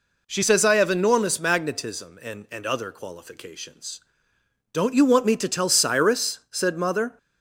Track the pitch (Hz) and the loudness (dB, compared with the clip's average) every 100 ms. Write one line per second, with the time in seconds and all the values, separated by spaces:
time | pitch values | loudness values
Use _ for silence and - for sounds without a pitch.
0 | _ _ _ - 196 208 214 214 185 185 | _ _ _ -4 2 4 6 4 4 2
1 | 202 240 196 156 165 175 151 127 117 98 | 2 2 2 -2 0 0 -2 -8 -10 -10
2 | 90 92 117 104 104 113 107 127 101 - | -14 -16 -14 -14 -12 -10 -6 -6 -6 -12
3 | 98 85 - - 92 80 - _ - - | -14 -14 -18 -18 -18 -16 -18 _ -16 -16
4 | _ _ _ _ _ _ _ 156 220 254 | _ _ _ _ _ _ _ -4 0 4
5 | 277 247 220 220 180 - 185 - 127 127 | 6 4 4 0 -2 -2 2 2 2 2
6 | 175 247 - - _ - 185 165 180 185 | 2 2 -4 -8 _ -4 -2 -2 -2 -2
7 | 240 _ _ _ | -4 _ _ _